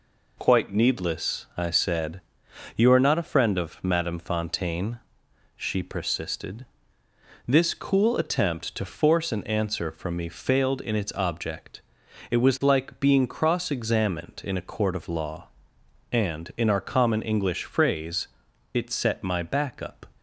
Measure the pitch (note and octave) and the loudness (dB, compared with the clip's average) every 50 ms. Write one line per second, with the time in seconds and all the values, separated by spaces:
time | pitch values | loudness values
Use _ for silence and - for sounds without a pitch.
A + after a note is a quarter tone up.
0 | _ _ _ _ _ _ _ - - - B2 A#2+ - - G2+ G#2+ A#2 B2+ B2 G#2+ | _ _ _ _ _ _ _ -2 4 4 4 4 4 0 0 2 4 4 2 2
1 | F#2 F2 D#2+ D#2+ - - - - - _ _ - F2 E2+ E2+ - - - E2+ E2 | -2 -4 -4 -2 -6 -8 -8 -8 -12 _ _ -4 -2 -2 -2 -2 0 0 0 0
2 | D#2+ D#2 E2+ F#2 _ _ _ _ _ _ - - - - - - A#2 B2 B2+ B2+ | -2 -4 -6 -10 _ _ _ _ _ _ -20 -18 -18 -10 0 4 6 6 8 6
3 | C3 C#3 D#3 E3 D#3+ - - C#3+ A#2+ A2 G2 F2+ E2+ E2 - - - F#2 F2+ F2 | 6 4 2 0 -2 0 2 4 4 4 2 0 -2 -4 -6 -4 0 0 2 2
4 | E2+ F2 E2+ E2+ - - F2+ E2+ E2+ D#2+ - - F#2+ F2 E2 E2+ F#2+ A2 A#2+ A#2 | 0 -2 -4 -6 -4 -2 -2 -2 -2 -4 -4 -4 -4 -2 -2 -2 -4 -4 -6 -8
5 | _ _ _ _ _ _ _ _ _ _ _ _ - - - F#2+ E2+ - - F2+ | _ _ _ _ _ _ _ _ _ _ _ _ -10 -4 -4 -4 -4 -2 -6 -6
6 | E2 - - E2 D#2+ - - - - F#2 G2+ A#2 B2+ _ _ _ _ _ _ _ | -4 -4 -4 -4 -4 -8 -8 -8 -8 -10 -10 -10 -14 _ _ _ _ _ _ _
7 | _ _ _ _ _ - - - _ - B2+ D#3+ E3+ - - _ - - - G3 | _ _ _ _ _ -20 -20 -12 _ 4 4 4 4 2 -4 _ -2 0 2 4
8 | G#3 A#3 G#3+ - - - - - G#2 F2+ E2 D#2+ - - - - F#2+ - - - | 4 4 2 0 -2 -2 0 2 2 2 0 -2 -8 -12 -8 -8 -8 -8 -2 2
9 | - D3+ D#3+ E3 D#3+ - A#2 G#2 - - A2 G#2+ G#2+ G#2+ - - F2 D#2+ - - | 4 4 4 2 0 -2 -4 -4 -2 0 0 0 0 -2 -2 -4 -4 -4 -6 -6
10 | - F2+ F2 F2 E2+ E2+ - - - - C3 C3+ C3+ C3 C3+ B2+ - - G#2+ G#2+ | -6 -4 -2 -2 -4 -6 -8 -6 -2 0 2 2 2 0 -2 -4 -4 -2 -2 -2
11 | G2 - - - F#2+ F2+ D#2+ - - E2 D#2 - _ - - - _ _ _ _ | -2 -4 -4 -2 -2 -2 -2 -4 -8 -8 -8 -8 _ -20 -20 -20 _ _ _ _
12 | _ _ - - - - - A#2+ A#2+ C3+ B2+ - C#3 C#3 C#3 C3+ C3 - - _ | _ _ -20 -20 -6 -2 0 4 4 4 2 4 2 2 2 2 0 -4 -6 _
13 | - C#3 C#3 C3+ C3 A#2+ - - D#3 D#3+ F3 F3+ - - C#3+ B2+ A2+ G#2+ A#2 A2 | 2 4 6 4 4 2 0 0 0 0 0 0 -2 -4 -6 -4 0 0 2 2
14 | A2 G2+ F2 D#2+ E2 - - - - F#2+ G2 F#2 - - - - G#2 F#2+ F2 F2 | 2 2 0 -4 -8 -12 -16 -10 -6 -4 -4 -4 -4 -8 -2 0 0 0 0 -2
15 | - - E2+ E2 D#2 D2+ D#2 E2 - _ _ - _ _ _ _ _ _ _ _ | -4 -4 -2 -2 -2 -4 -6 -10 -14 _ _ -20 _ _ _ _ _ _ _ _
16 | _ _ - A#2+ G#2 F2 D#2 D#2 E2 - - - A#2 A2 G#2 G2 - - - C3 | _ _ 0 0 0 0 -2 -6 -8 -10 -4 0 0 2 2 0 -2 0 0 2
17 | B2 A2+ A2+ A2 A2 A2 G#2+ G#2+ G2 F#2+ E2 - - - - - D#3 C3+ F#2 D#2 | 2 2 2 0 0 0 0 0 2 0 -2 -2 -8 -4 0 0 2 2 0 -2
18 | D#2+ E2 F2+ - - - _ _ _ _ _ _ _ _ - B2 A#2 - - - | -6 -6 -6 -8 -8 -10 _ _ _ _ _ _ _ _ -4 -4 -4 -4 -8 -2
19 | - A2+ - - - F#2 F2+ F2 E2 D#2+ - C#3 D3 C3 - - D2+ D2 - _ | 0 0 0 0 -2 -2 -2 -2 -2 -2 -2 -4 -4 -4 -6 -10 -10 -10 -10 _
20 | - - _ _ | -20 -20 _ _